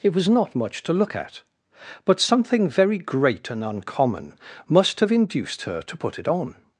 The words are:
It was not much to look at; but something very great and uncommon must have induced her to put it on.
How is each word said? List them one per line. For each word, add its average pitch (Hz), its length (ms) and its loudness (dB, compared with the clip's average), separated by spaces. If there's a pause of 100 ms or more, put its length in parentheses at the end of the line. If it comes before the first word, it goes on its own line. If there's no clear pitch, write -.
It 202 120 2
was 180 140 2
not 220 280 2
much 113 280 -4
to 165 100 -2
look 190 220 -2
at; - 260 -10 (640)
but 185 140 6
something 226 500 2
very 196 280 2
great 135 520 0
and 113 140 -6
uncommon 104 760 -2 (300)
must 185 320 2
have 214 120 2
induced 208 520 -2
her 85 180 -6
to - 160 -14
put - 220 -6
it 98 100 -6
on. 160 280 -4 (240)